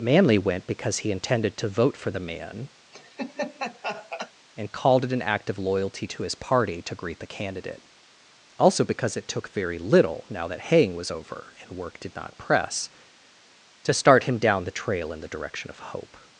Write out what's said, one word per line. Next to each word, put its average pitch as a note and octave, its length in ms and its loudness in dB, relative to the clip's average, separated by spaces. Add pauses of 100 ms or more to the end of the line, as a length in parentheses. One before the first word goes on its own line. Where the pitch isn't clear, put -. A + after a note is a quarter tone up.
Manley B2+ 360 6
went F#2 300 0
because - 320 -2
he G#2+ 120 -2
intended G#2 460 0
to A#2 100 -4
vote A#2 280 2
for - 160 -6
the G2 80 -6
man, E2+ 500 -10 (1900)
and G#2 160 -8
called C3 320 4
it B2+ 80 -4
an B2+ 100 -2
act G#2 280 -2
of G2+ 80 -6
loyalty F#2+ 480 0
to - 160 -10
his F2 140 -6
party G2+ 460 0
to - 120 -10
greet F2 260 -10
the - 60 -10
candidate; F#2 580 -10 (720)
also D#3 260 6
because G#2+ 320 -2
it G#2+ 120 -8
took - 200 -8
very E2+ 320 -4
little, F#2 500 4
now F2 160 -6
that F2 140 -8
haying C3+ 340 4
was F2 160 -6
over - 540 -10
and - 100 -18
work F2+ 260 -10
did - 160 -12
not - 220 -12
press, - 540 -2 (920)
to D3 100 2
start C3 300 8
him B2+ 140 0
down G2+ 260 2
the - 60 -4
trail E2+ 420 -4
in D#2+ 80 -8
the D#2+ 80 -12
direction - 420 -10
of - 80 -18
Hope. - 400 -12 (220)